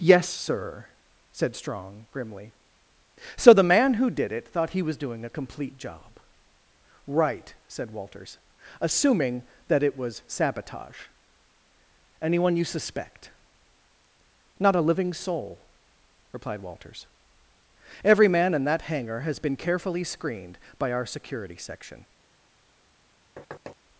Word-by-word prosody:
"Yes, 180 0 +8
sir," 180 - -5 0.4
said - - -3
Strong 100 +4 -10
grimly. 110 -5 -11 0.8
"So 235 - +12
the 195 -4 +5
man 235 +9 +6
who 255 +3 +2
did 105 - -3
it 115 +2 -6
thought 165 -2 -2
he 185 - -2
was 155 -4 -3
doing 120 -5 -8
a 120 - -13
complete 140 -1 -8
job." 130 -2 -15 0.8
"Right," 155 +2 -1
said - - -9
Walters. - - -13 0.4
"Assuming 135 - +2 0.2
that 145 - +3
it 145 -1 +1
was 120 -5 -7
sabotage." - - -5 1.1
"Anyone 175 +2 +2
you 170 - 0
suspect?" - - -8 1.3
"Not 195 -1 +5
a 175 - +3
living 180 +3 +1
soul," 170 0 -7 0.7
replied 105 - -8
Walters. 90 -3 -15 1.0
"Every 215 +1 +8
man 175 0 +3
in 140 -2 0
that 160 +1 -1
hangar 115 -5 -5
has 155 -1 -4
been 145 -3 -2
carefully 175 +2 -3
screened 95 - -8 0.2
by 135 -3 -2
our 125 0 -2
Security - - -10
Section. - - -14
155 Hz, 120 wpm, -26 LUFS, 125-180 Hz, 1.3 s, So